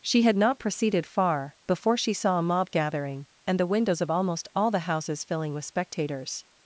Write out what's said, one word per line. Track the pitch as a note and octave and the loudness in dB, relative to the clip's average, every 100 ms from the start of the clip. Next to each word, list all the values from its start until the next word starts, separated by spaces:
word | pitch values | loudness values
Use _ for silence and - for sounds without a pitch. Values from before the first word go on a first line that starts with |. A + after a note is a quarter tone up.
She | - A#3 | 2 4
had | A#3 | 4
not | G3 G#3+ C#4 | 4 2 2
proceeded | G#3+ - A3 F#3+ | -4 0 0 0
far, | D#3+ - F#3 D3+ C#3 - - | 0 0 2 0 -4 -10 -2
before | F3+ A3 | 0 2
she | A#3 - | 0 -2
saw | G3+ G3+ F3+ | 0 0 2
a | |
mob | E3+ F3+ F#3 | 2 0 0
gathering, | E3 D3+ D3+ C#3+ C3+ C#3+ _ | 0 0 -2 -6 -8 -12 _
and | - F#3 | -2 0
the | F3 | 2
windows | G#3 A3+ E3+ | 2 2 0
of | D#3 | 0
almost | E3 F#3 E3+ - | 0 0 -4 -4
all | - A3 | -2 0
the | G3 | 0
houses | E3+ D#3 D#3 D3 | -2 -4 -2 -8
filling | - E3 D#3 | -4 -4 -4
with | D3 | -6
spectators. | C#3+ - F#3 - D3 C#3 C3 - - _ | -6 -6 -4 -4 -4 -4 -8 -12 -14 _